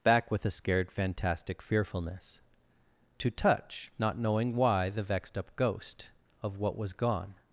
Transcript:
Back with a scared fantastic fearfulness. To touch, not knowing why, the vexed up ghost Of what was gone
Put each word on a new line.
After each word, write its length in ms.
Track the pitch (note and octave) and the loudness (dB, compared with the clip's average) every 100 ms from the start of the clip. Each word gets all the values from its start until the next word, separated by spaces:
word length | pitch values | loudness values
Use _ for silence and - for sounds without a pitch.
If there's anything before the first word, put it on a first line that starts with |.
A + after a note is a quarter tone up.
Back 280 | A2+ A#2 - | 6 4 4
with 140 | G#2+ | -2
a 60 | G#2 | -2
scared 400 | - - F#2 F2+ | -2 0 0 0
fantastic 680 | - F#2+ F2+ F#2 E2 - F#2 | -2 -2 0 -2 -2 -4 -10
fearfulness. 760 | - G#2+ G2 F2+ E2+ F#2 - - _ _ _ _ _ _ _ _ | 0 0 0 -4 -6 -10 -14 -18 _ _ _ _ _ _ _ _
To 120 | B2 | -4
touch, 600 | - G#3 B2+ - - - - | 2 2 2 -2 -14 -14 -2
not 180 | A2 A2+ | -2 0
knowing 380 | A2+ G#2+ A#2+ | 0 2 0
why, 360 | A#2 B2+ G2 F#2 | 2 4 4 0
the 120 | G#2 | -2
vexed 340 | G2 F#2+ - G2 | -2 -2 -2 -8
up 180 | - - | -8 -2
ghost 520 | B2 G2+ - - - _ _ _ | 0 0 -10 -16 -20 _ _ _
Of 160 | G#2 G2 | -8 -2
what 200 | G#2 - | -4 -2
was 160 | G2+ | -8
gone 420 | F2+ A#2+ G2 F#2+ F#2+ _ | -2 0 0 -4 -14 _